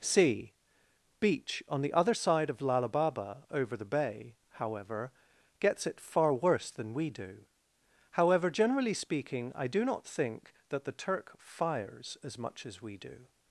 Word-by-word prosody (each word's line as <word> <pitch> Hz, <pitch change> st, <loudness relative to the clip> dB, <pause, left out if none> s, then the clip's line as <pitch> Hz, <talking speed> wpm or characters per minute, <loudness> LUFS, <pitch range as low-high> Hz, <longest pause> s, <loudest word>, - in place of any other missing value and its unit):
C" -, -, +5 dB, 0.7 s
Beach, 215 Hz, -3 st, +1 dB
on 145 Hz, -2 st, -1 dB
the 145 Hz, -, -1 dB
other 175 Hz, +8 st, +5 dB
side 160 Hz, -6 st, +3 dB
of 140 Hz, -, -5 dB
Lala 125 Hz, -3 st, +2 dB
Baba, 140 Hz, -6 st, -1 dB
over 130 Hz, -4 st, -1 dB
the 110 Hz, -, -9 dB
bay, 115 Hz, -3 st, -2 dB, 0.2 s
however, 110 Hz, +2 st, -6 dB, 0.5 s
gets -, -, +3 dB
it -, -, -4 dB
far 155 Hz, -3 st, +3 dB
worse 175 Hz, +8 st, +3 dB
than 110 Hz, -4 st, -8 dB
we 155 Hz, +4 st, -1 dB
do. 100 Hz, -4 st, -13 dB, 0.7 s
However, 180 Hz, +1 st, +5 dB
generally 225 Hz, +3 st, +3 dB
speaking, 130 Hz, -8 st, -3 dB
I 135 Hz, -, -2 dB
do 205 Hz, -, +1 dB
not 260 Hz, -2 st, -2 dB
think 115 Hz, -4 st, -4 dB, 0.2 s
that 140 Hz, -1 st, -4 dB
the 135 Hz, -, -4 dB
Turk 190 Hz, +6 st, -4 dB
fires 160 Hz, -, -4 dB
as -, -, -10 dB
much -, -, -8 dB
as -, -, -12 dB
we 105 Hz, -3 st, -11 dB
do. 120 Hz, +7 st, -16 dB
140 Hz, 160 wpm, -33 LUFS, 115-170 Hz, 0.7 s, C